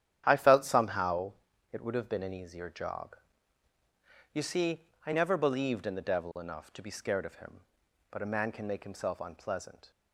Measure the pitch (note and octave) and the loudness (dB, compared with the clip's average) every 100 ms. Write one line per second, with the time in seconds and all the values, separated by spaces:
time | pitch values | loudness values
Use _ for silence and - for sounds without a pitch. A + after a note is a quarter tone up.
0 | _ _ - C#3 C#3 C#3 C#3 B2 A2 G2 | _ _ 4 8 10 8 8 2 4 0
1 | F#2 F2 F#2+ - _ _ _ A2+ A#2 A#2+ | 0 0 -4 -10 _ _ _ -8 -4 -6
2 | A2 G#2 F#2+ F#2 F2 E2+ F2 - E2+ G1+ | -4 -4 -4 -8 -12 -12 -12 -8 -8 -6
3 | G1+ - _ _ _ _ _ _ _ _ | -12 -18 _ _ _ _ _ _ _ _
4 | _ - _ D3+ D3 F3+ E3+ D#3+ _ _ | _ -20 _ -8 -4 0 0 -2 _ _
5 | - D#3 E3+ F3+ C#3+ C3 C3+ A2+ G#2 F#2+ | -4 0 2 4 2 2 -2 -2 -2 -4
6 | F2 F2+ E2+ F2 E2+ D#2 - - G2 - | 0 -2 -2 -10 -10 -12 -12 -14 -12 -8
7 | - G2 E2+ - - G2 _ _ _ _ | -2 -2 -2 -12 -20 -20 _ _ _ _
8 | _ G2+ G#2 G#2+ A2 A2 G#2 G2+ G2+ F#2+ | _ -8 -4 -2 -2 -4 -8 -8 -10 -6
9 | G2 F2 E2+ E2 - F#2 - - - _ | -6 -4 -10 -10 -8 -8 -8 -20 -20 _
10 | _ | _